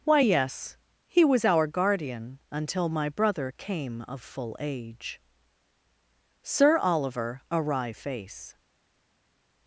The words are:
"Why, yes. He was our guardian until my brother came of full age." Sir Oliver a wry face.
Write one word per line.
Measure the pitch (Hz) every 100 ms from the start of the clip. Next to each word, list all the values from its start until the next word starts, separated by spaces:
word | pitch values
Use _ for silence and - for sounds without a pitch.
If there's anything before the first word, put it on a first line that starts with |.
"Why, | - 302
yes. | 240 160 135 - - - _ _ _
He | - 311
was | 254
our | 214 165 156
guardian | 180 196 196 143 120 113 135 _
until | 147 151 180 170
my | 160 151
brother | 147 214 190 131 -
came | - 180 135 117
of | - 131
full | - - 117 -
age." | 147 131 113 113 - - _ _ _ _ _ _ _ _ _ _ _ _
Sir | - - 285 320
Oliver | 180 165 135 127 117 127 _
a | 165
wry | 151 135 120
face. | 110 143 127 98 - - _ _ _ _ _ _ _ _ _ _ _